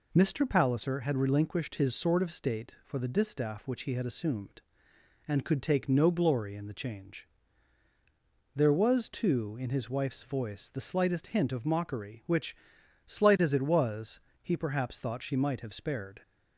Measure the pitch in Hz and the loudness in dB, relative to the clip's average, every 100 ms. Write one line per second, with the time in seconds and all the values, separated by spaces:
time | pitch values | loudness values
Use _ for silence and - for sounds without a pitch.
0 | _ 165 190 - 269 190 131 120 - 135 | _ 4 4 2 2 4 2 2 -2 -2
1 | 131 135 135 139 156 175 156 - 139 - | -2 0 4 4 2 0 -4 0 0 2
2 | 170 175 180 - 131 113 120 - _ 139 | 0 2 0 -4 -4 -4 -8 -18 _ -4
3 | 123 151 214 - 110 104 - 120 - 123 | -2 0 0 -2 -6 -6 -8 -6 -4 -4
4 | 123 - 170 113 101 - _ _ _ _ | -4 -4 -2 -2 -6 -16 _ _ _ _
5 | _ _ - 143 - 151 - 143 135 135 | _ _ -2 -2 0 -2 2 0 4 4
6 | 165 170 170 127 101 101 101 101 131 101 | 4 4 2 2 -2 -8 -10 -8 -8 -8
7 | 101 - - _ _ _ _ _ _ _ | -12 -18 -20 _ _ _ _ _ _ _
8 | _ _ _ _ _ 139 147 147 226 254 | _ _ _ _ _ 2 4 6 4 2
9 | - - 214 127 107 113 127 131 117 135 | 0 -2 2 2 0 -6 -2 -2 -2 -2
10 | 135 - - 135 117 101 - 135 - 185 | -2 -6 -6 -4 -2 -6 -10 -8 -4 0
11 | 185 175 - 226 127 127 135 160 170 120 | 0 0 -2 0 0 0 0 0 -2 -6
12 | 101 113 - 165 - - - _ _ _ | -8 -12 0 0 0 -14 -20 _ _ _
13 | - - 208 196 160 139 139 170 120 107 | -14 4 6 6 4 2 2 2 2 -4
14 | 110 - _ _ - 170 151 143 123 - | -10 -14 _ _ -4 -2 -2 -2 -4 -6
15 | 123 120 - 131 143 123 113 - 160 131 | -6 -6 -2 0 0 -2 -6 -8 -6 -6
16 | 98 101 _ _ _ | -8 -16 _ _ _